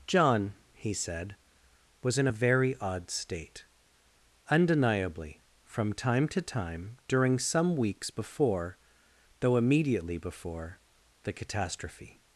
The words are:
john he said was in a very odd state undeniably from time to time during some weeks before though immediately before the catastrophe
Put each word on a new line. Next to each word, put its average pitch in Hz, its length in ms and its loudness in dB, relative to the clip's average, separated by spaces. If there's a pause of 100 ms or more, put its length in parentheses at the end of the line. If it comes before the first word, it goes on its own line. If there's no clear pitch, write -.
john 117 460 4 (200)
he 107 200 -6
said 92 420 -8 (640)
was 127 160 0
in 139 100 2
a 131 60 2
very 127 480 2
odd 92 320 -4
state - 540 -10 (840)
undeniably 110 920 2 (220)
from 107 300 -2
time 127 360 0
to 190 120 -2
time 92 560 -8 (100)
during 131 300 2
some 170 380 0
weeks 110 340 -2
before 98 680 -2 (640)
though 123 160 4
immediately 117 600 2
before 82 640 -8 (440)
the 104 100 -6
catastrophe - 880 -8 (140)